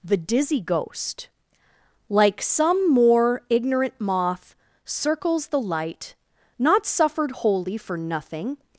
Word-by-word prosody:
The 200 +3 0
dizzy 250 - 0
ghost, 185 - -4 0.8
Like 205 -1 +3
some 350 +3 +3
more 240 -1 +4
ignorant 260 +2 0
moth 180 -3 -3 0.3
circles 315 +1 0
the 285 - -1
light... 165 - -6 0.5
Not 395 +10 +3
suffered 310 -3 +3
wholly 200 -4 -2
for 185 -5 -8
nothing 165 - -7
235 Hz, 110 wpm, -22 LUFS, 185-300 Hz, 0.8 s, more